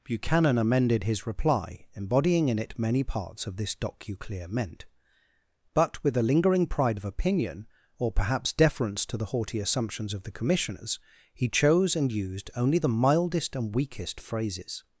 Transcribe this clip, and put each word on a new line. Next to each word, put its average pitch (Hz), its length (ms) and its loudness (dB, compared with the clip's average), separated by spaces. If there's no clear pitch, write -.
Buchanan 143 540 2
amended 117 460 2
his 104 240 -2
reply, 110 640 -2
embodying 139 560 2
in 113 80 0
it 110 220 -6
many 117 240 0
parts 98 420 -4
of 95 120 -8
this 104 180 -4
docu - 420 -8
clear 90 300 -10
meant. 98 380 -6
But - 300 0
with 127 140 2
a 120 60 2
lingering 170 440 4
pride 120 300 0
of 98 80 -10
opinion, 110 640 -2
or 117 140 0
perhaps 117 400 2
deference 131 540 2
to - 100 -6
the 107 100 -2
haughty 113 340 -4
assumptions 107 540 -2
of 98 100 -8
the - 80 -10
commissioners, - 680 -2
he 127 140 -2
chose 170 480 4
and 143 160 0
used 98 440 -4
only 135 240 2
the 147 100 2
mildest 151 680 2
and 110 200 -4
weakest - 440 -4
phrases. 107 640 -6